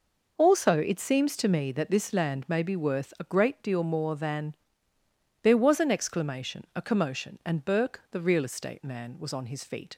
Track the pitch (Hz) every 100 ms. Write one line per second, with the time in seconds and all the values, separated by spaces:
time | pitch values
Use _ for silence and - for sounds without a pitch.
0 | _ _ _ - 330 392 - 156 165 190
1 | - 269 285 - 214 165 139 131 156 202
2 | - 202 151 135 131 165 170 190 147 135
3 | 135 - 165 180 233 - - 180 165 160
4 | 156 147 151 151 151 - _ _ _ _
5 | _ _ _ _ 220 233 254 302 311 196
6 | - 175 147 131 123 - - - - 208
7 | 151 127 - - - 165 160 202 254 -
8 | _ 185 170 170 127 - 127 - 139 123
9 | 117 139 151 139 123 135 - 120 113